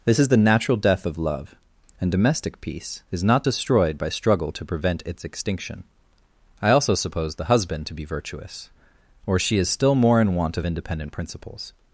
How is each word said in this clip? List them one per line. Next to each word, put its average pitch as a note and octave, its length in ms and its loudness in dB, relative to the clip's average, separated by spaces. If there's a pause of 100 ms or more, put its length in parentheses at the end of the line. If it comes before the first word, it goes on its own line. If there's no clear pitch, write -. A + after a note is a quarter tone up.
This A#2 140 4
is C#3 120 2
the B2+ 80 6
natural A2 400 4
death G2 280 2
of D#2+ 140 -4
love, D2+ 360 -4 (440)
and F2+ 120 0
domestic G2+ 480 0
peace - 520 -12
is F2+ 120 -4
not A#2 220 2
destroyed F#2+ 540 2
by D#2 100 -4
struggle D#2+ 460 0
to - 100 -10
prevent E2+ 380 -2
its - 240 -10
extinction. - 580 -8 (760)
I G#2 80 2
also B2 240 4
suppose D#2+ 440 -4
the D#2+ 80 -8
husband F2 420 0
to - 80 -12
be D#2 100 -8
virtuous; - 640 -10 (560)
or F#2 140 2
she - 180 0
is F#2 140 2
still C3+ 240 2
more A#2 260 6
in G2 140 2
want E2+ 240 -2
of F2 80 -4
independent D#2+ 480 -4
principles. - 640 -12 (180)